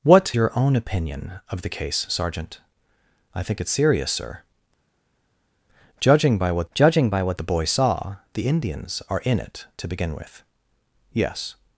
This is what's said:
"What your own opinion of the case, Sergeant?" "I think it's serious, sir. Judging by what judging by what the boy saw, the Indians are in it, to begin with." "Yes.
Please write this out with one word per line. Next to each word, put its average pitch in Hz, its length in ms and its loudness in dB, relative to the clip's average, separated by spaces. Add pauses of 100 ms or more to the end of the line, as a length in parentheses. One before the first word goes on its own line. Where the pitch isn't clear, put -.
"What 185 320 6
your 113 200 2
own 135 200 2
opinion 90 720 -4
of 90 140 -6
the 87 60 -6
case, - 380 -6
Sergeant?" 82 540 -6 (720)
"I 92 80 -6
think 104 180 -4
it's - 120 -4
serious, 135 400 2
sir. - 320 -8 (1600)
Judging 139 360 4
by 90 140 2
what 85 240 -2
judging 147 340 4
by 95 120 0
what 92 160 -2
the 87 140 -4
boy 82 140 0
saw, 98 500 -2 (180)
the 107 140 -4
Indians 135 600 -4
are 95 160 -2
in 123 160 2
it, - 240 -14 (100)
to - 140 -10
begin 85 260 -4
with." - 260 -16 (680)
"Yes. - 440 -4 (220)